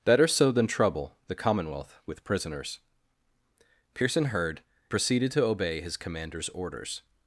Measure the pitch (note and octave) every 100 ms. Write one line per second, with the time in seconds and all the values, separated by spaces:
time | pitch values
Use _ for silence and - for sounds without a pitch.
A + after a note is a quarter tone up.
0 | - B2 - - C#3 A#2+ A2+ - G#2+ D2+
1 | C#2+ _ - F#2 A2+ G#2+ D#2+ C#2+ - -
2 | - D#2 - G2 E2 C#2+ - - _ _
3 | _ _ _ _ _ _ _ _ _ -
4 | B2+ E3+ C#3+ G#2 E2 D#2+ _ _ _ G#2+
5 | - B2 C3 D3 A2+ G2+ F2 D#2+ E2+ -
6 | F#2+ E2 D#2+ E2 - - F2 - - -
7 | _ _